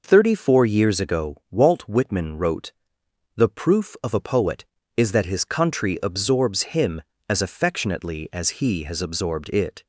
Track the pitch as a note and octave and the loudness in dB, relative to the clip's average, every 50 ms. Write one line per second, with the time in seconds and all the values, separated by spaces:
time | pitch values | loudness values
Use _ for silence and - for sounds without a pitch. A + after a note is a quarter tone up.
0 | _ - F#3+ G3+ G#3+ A3+ A3 - - - C3 C3 B2 A2 G#2 G#2 G#2+ A2 G2 F2+ | _ 6 6 6 6 6 0 0 2 4 6 6 6 4 4 4 4 4 2 0
1 | G2 - F2 E2 D#2 D2+ C#2+ _ _ _ - F#2+ C3+ D#3+ F3 - - - G#2 A#2+ | -2 -2 -2 -2 -2 -6 -10 _ _ _ 2 4 4 4 4 0 -6 -2 -2 -2
2 | C3 _ G#2 F#2 E2 D#2 D#2 D#2 F2 E2 D#2+ - - - _ _ _ _ _ _ | 0 _ -2 -4 -4 -4 -6 -2 -2 -2 -2 -4 -8 -18 _ _ _ _ _ _
3 | _ _ _ _ _ _ _ - A#2 G#2+ _ - - E3 F#3+ A3 G3+ - - - | _ _ _ _ _ _ _ 0 0 0 _ -4 0 2 2 2 0 -6 -12 -10
4 | - A#2+ - G#2 _ - - B2+ G#2 E2+ C#2 - - _ _ _ _ _ _ - | -8 -4 -4 -4 _ -2 -2 0 0 0 -4 -6 -12 _ _ _ _ _ _ 0
5 | A#2+ G#2 F#2+ A2 F#2 F2 G2 F2+ - _ - - E3 E3+ - - - G2 F2+ - | 0 2 2 0 0 0 -4 -6 -4 _ -2 -2 -2 -2 -2 -2 -4 -4 -2 -2
6 | - G2 F2+ F#2+ G#2 A#2+ C3+ B2+ C3 A2+ F#2+ F#2 - - - E3 C#3+ F#2+ D#2+ D#2 | -4 -6 -6 -4 -2 0 0 2 0 -2 -2 -4 -8 -4 -2 -2 -2 -2 -4 -8
7 | - _ _ _ _ - G#2+ - G2 - - - F3 F3 F3 - - G#2 F2 - | -12 _ _ _ _ -4 -2 -2 -2 -6 -4 -4 -4 -4 -2 -4 -4 -4 -4 -4
8 | - E2+ E2 D2+ D#2 - - F2+ - - - - C#3+ B2+ G2 E2 D2 D2 E2+ E2 | -6 -8 -8 -8 -10 -10 -8 -6 -6 -6 -4 -2 -2 -2 -2 -4 -6 -8 -6 -6
9 | F#2 D#2+ E2 - F#2+ E2+ D#2+ D#2 D2 - - G#2 F#2 D2+ _ - _ | -6 -6 -4 -4 -4 -4 -4 -4 -6 -2 -2 -2 -2 -2 _ -16 _